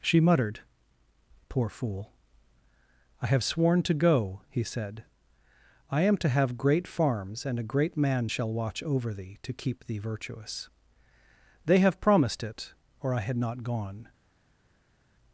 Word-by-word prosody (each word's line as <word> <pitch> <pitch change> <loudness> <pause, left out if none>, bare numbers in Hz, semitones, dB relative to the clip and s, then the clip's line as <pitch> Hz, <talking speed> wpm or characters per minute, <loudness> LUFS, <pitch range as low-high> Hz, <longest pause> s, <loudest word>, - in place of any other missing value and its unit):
She 165 - +5
muttered, 160 -11 +4 0.9
'Poor 120 -4 -1
fool.' 105 -1 -7 1.1
'I - - 0
have 135 -4 +3
sworn 170 +8 +3
to 175 - +2
go,' 130 - +3
he 120 - -2
said. 110 -1 -7 0.9
'I 145 +3 +2
am 205 +2 +5
to 165 - +1
have 130 -2 +2
great 145 +8 +2
farms 115 - -1
and 125 -4 -2
a 115 -2 -6
great 150 +7 0
man 130 -6 +1
shall 110 0 -2
watch 110 -2 -4
over 130 -7 -1
thee 100 +1 -13
to 130 - -7
keep 125 +1 -6
thee 115 -3 -6
virtuous. 110 +1 -8 1.0
They 180 +4 +7
have 190 -2 +4
promised 155 - +4
it 110 0 -9 0.3
or 130 -3 -1
I 120 - 0
had 120 +5 -3
not 120 0 -3
gone.' 110 -2 -6
125 Hz, 150 wpm, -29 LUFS, 110-150 Hz, 1.1 s, They